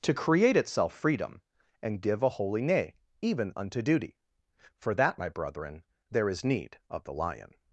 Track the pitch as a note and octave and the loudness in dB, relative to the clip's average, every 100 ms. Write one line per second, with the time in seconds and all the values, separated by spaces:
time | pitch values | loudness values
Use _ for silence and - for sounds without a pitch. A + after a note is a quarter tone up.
0 | - C#3+ - E3 A#3 G3 - - E2+ - | 0 0 4 6 6 6 2 0 0 0
1 | D#3 C3 C2 - _ _ _ _ A2+ G2+ | -2 0 -4 -10 _ _ _ _ -6 -2
2 | G#2 G#2 B2+ - G2 G#2+ C#3 F3+ E2 _ | 0 2 0 0 -2 0 0 0 0 _
3 | _ _ A3+ E3 G2+ - G2+ B2 A2+ D#3+ | _ _ -2 -2 -4 -4 -6 -2 2 0
4 | - _ _ _ _ _ - _ - G#2 | 0 _ _ _ _ _ -20 _ -2 2
5 | C#3+ - F2 F2 D2 D2 D2+ D#2 _ _ | 2 2 -6 -4 -6 -6 -10 -12 _ _
6 | _ A#2+ G#2 F2+ B2+ B2 B1+ - _ E2 | _ 0 0 0 0 -2 -4 -18 _ -10
7 | - C#2+ E2+ A#1+ G1+ _ _ | -8 -4 -4 -6 -16 _ _